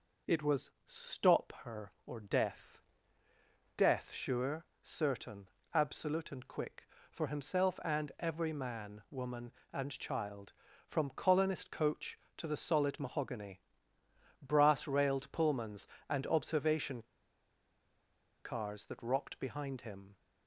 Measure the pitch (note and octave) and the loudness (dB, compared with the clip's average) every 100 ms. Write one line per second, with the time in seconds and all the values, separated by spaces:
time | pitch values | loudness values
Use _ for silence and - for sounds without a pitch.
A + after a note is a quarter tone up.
0 | _ _ - D#3+ D3 C#3 - _ _ - | _ _ 0 2 2 0 -2 _ _ -14
1 | - - F#3 E3+ - - A#2+ G#2+ G2+ _ | -10 4 8 8 4 -14 -8 -8 -10 _
2 | - A#2 G#2 C3+ G#2+ - - - _ _ | -10 -10 2 4 4 0 -20 -20 _ _
3 | _ _ _ _ _ _ _ - F#3+ A2 | _ _ _ _ _ _ _ 2 4 4
4 | - - - B2 C3 D#3+ - _ - - | -2 -8 -2 0 0 -4 -10 _ -12 0
5 | D3+ B2 - G2+ G2 _ _ E3 D3 - | 0 0 -6 -12 -16 _ _ 0 0 -2
6 | D3+ D#3 - C3 - - B2 - - - | -4 -4 -4 -12 -8 -6 -6 -10 -20 -20
7 | - - C#3+ D3 - F3+ F#3 - E3+ D3+ | -20 -6 -4 -2 -2 2 2 0 -2 -2
8 | D3+ - E3 D#3 E3 D3+ B2+ A#2 G#2 G#2 | -4 -4 -4 -2 -2 -2 -4 -6 -8 -12
9 | - C3 B2+ A#2+ A#2+ _ _ D3+ C3+ - | -8 -6 -4 -4 -8 _ _ -6 -4 -6
10 | - C3 G#2 G2+ G2+ _ - - _ - | -4 -2 -4 -8 -14 _ -20 -20 _ -2
11 | C#3+ - - F#3 F#3+ F#3+ - - D3+ - | -2 0 4 6 4 -2 -6 0 0 0
12 | - - _ - D#3 D3+ - D#3 C#3+ - | -10 -12 _ -10 -6 -4 2 2 2 -2
13 | C3+ - B2+ A#2 G2+ F#2+ _ _ _ _ | -4 -2 -4 -6 -8 -12 _ _ _ _
14 | _ _ - _ C3 D3 D3 C#3 - C#3 | _ _ -20 _ 2 6 8 6 2 2
15 | C#3+ C#3 - - D#3 C3+ A2 G#2 - - | 4 2 -2 2 2 2 -2 -8 -12 -16
16 | - C#3 - D#3+ - D#3 D3+ D#3 - B2 | -4 -2 2 2 2 0 2 0 -2 -6
17 | - _ _ _ _ _ _ _ _ _ | -10 _ _ _ _ _ _ _ _ _
18 | _ _ _ _ - B2 G#2+ G#2 - B2+ | _ _ _ _ -6 -4 -4 -6 -8 -6
19 | A#2 C3+ - - B2+ C#3+ C#3 C3 A#2 G2 | 0 0 0 -8 -6 -4 -4 -6 -8 -10
20 | G2 G2+ _ _ | -14 -20 _ _